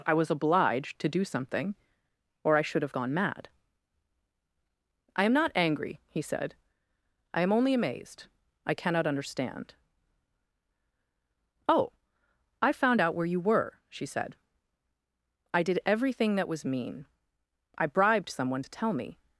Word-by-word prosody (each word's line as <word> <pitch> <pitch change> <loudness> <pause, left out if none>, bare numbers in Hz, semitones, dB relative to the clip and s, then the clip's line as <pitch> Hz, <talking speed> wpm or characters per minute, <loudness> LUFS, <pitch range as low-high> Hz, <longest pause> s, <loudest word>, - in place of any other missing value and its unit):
I 165 - +4
was 160 +1 +2
obliged 155 -4 +2
to 160 - 0
do 180 +5 0
something 135 +7 -4 0.7
or 155 0 +6
I - - +5
should 160 +1 -1
have 145 -2 -4
gone 130 0 -3
mad." 185 +6 -2 1.7
"I 190 - +5
am 225 - +5
not 310 +2 +4
angry," 160 -5 +1
he - - -5
said. - - -5 0.8
"I 165 - +1
am 180 +3 +3
only 250 +5 +4
amazed, 245 -3 -3 0.4
I - - 0
cannot 165 -3 0
understand" 140 -2 -5 1.9
"Oh, - - +4 0.7
I 280 - +5
found 250 -7 +4
out 165 -1 +3
where 170 0 -1
you 180 +1 -1
were!" 215 +4 +1
she - - -8
said. - - -6 1.2
"I 175 -1 +3
did 185 -1 +1
everything 220 0 +2
that 185 -4 0
was 160 -2 -5
mean. 130 -2 -5 0.7
I 160 - +1
bribed 200 +4 +4
someone 130 0 -3
to 135 - -9
tell 225 0 -2
me. - - -6
175 Hz, 140 wpm, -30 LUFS, 155-210 Hz, 1.9 s, or